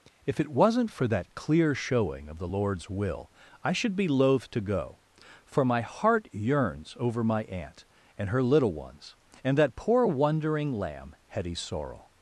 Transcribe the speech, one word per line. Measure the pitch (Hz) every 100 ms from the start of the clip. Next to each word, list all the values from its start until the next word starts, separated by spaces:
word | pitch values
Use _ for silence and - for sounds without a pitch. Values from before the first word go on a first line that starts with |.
| - _
If | - -
it | 151
wasn't | 135 208 233 233
for | - 123
that | 104 87
clear | - - 160 160
showing | 131 - 123 92 69 76
of | 82
the | 90
Lord's | 98 101 95 -
will, | 95 98 - - _ - -
I | 131
should | 185 240 190
be | 190
loath | 131 135 135 -
to | 120
go, | 98 95 65 - _ _ - - _
for | -
my | 127 120
heart | 113 - 220 226 -
yearns | 104 107 143 110 73 80 -
over | 120 113
my | 113 110
aunt | 110 92 73 - - _ _ -
and | 98
her | 127
little | 127 151 117
ones, | 76 67 73 - - _ -
and | 131 139
that | 143 -
poor | - 247 233
wandering | 131 147 156 156 151 147
lamb | 113 90 71 73 - _
Hetty | - 90
Sorrel. | 85 - 85 69 58 - _